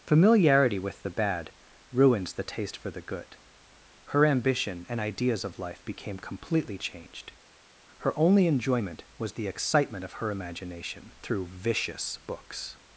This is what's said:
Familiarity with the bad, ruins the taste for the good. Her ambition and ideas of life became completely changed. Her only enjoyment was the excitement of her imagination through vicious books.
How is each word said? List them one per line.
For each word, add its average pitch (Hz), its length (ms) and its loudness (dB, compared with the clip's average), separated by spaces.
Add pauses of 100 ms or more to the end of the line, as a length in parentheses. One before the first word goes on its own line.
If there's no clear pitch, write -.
Familiarity 151 720 6
with 92 240 -6
the 101 60 -2
bad, 92 420 -2 (400)
ruins 123 420 4
the - 100 -6
taste - 320 -6
for - 160 -8
the 87 100 -10
good. - 360 -10 (680)
Her 147 200 4
ambition 123 640 0
and 120 100 -4
ideas 110 460 -2
of 92 120 -8
life 87 280 -10
became 101 320 -10
completely 104 600 -4
changed. - 540 -12 (680)
Her - 180 -2
only 180 280 6
enjoyment 123 600 0 (120)
was 110 160 -6
the 107 140 -4
excitement 107 560 -2
of 92 100 -12
her 113 160 -4
imagination 87 920 -8
through 98 240 -2
vicious 92 800 -4
books. - 520 -10 (180)